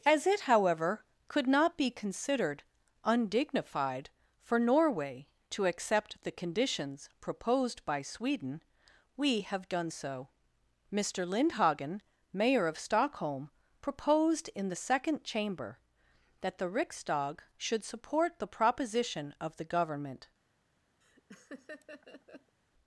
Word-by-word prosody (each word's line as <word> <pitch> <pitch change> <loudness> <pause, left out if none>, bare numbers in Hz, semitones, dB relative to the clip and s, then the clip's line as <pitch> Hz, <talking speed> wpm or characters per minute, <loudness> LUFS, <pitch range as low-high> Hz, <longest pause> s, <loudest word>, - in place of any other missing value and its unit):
As 300 +2 +7
it, 395 +2 +4
however, 190 - +4 0.2
could 290 -3 0
not 310 +6 +5
be 275 -5 +2
considered 200 - -2 0.4
undignified 215 - +1 0.3
for 235 - +1
Norway 235 - +3 0.2
to 200 - 0
accept 210 +5 0
the - - -4
conditions 170 - -2
proposed 235 - -1
by 145 -3 -1
Sweden, 160 - -4 0.5
we 270 -6 +2
have 195 -1 -6
done 175 -3 -2
so. 135 -4 -8 0.6
Mister 200 -3 -1
Lindhagen, 190 - +2 0.3
Mayor 230 +1 +4
of 160 - -3
Stockholm, 155 - 0 0.3
proposed 305 +3 +2
in 195 -1 -3
the 175 - -5
Second 270 - 0
Chamber 210 -4 -4 0.6
that 185 -1 -4
the 185 -2 -2
Riksdag 155 - -2 0.2
should 225 -3 -1
support 310 +10 -1
the 210 - -4
proposition 230 - 0
of 160 0 -7
the 165 - -8
Government. 150 -6 -3
210 Hz, 110 wpm, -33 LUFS, 160-265 Hz, 0.6 s, As